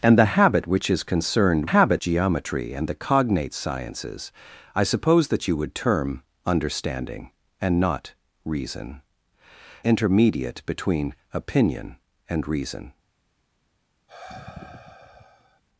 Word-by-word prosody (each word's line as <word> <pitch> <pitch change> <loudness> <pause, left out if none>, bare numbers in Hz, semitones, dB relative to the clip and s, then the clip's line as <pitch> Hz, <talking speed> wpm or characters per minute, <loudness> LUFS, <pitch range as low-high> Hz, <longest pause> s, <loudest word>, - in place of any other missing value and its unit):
And 115 0 +8
the 110 -3 +6
habit 200 -2 +5
which 95 +3 0
is 90 -4 +1
concerned 85 -2 +1
habit - - +5
geometry 85 -8 -1
and - - -4
the - - -5
cognate 115 - +1
sciences 65 -2 -7 0.4
I - - +3
suppose 165 -1 +3
that 110 - -1
you 85 -4 +1
would 75 0 -5
term 70 -2 -1 0.2
understanding 65 -1 -3 0.3
and 90 -2 +1
not 85 -7 -1 0.3
reason, 70 -3 -7 0.8
intermediate 110 - +2
between 75 -1 -3 0.2
opinion - - -1 0.3
and - - -3
reason. 75 -3 -6
85 Hz, 105 wpm, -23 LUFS, 70-110 Hz, 0.8 s, And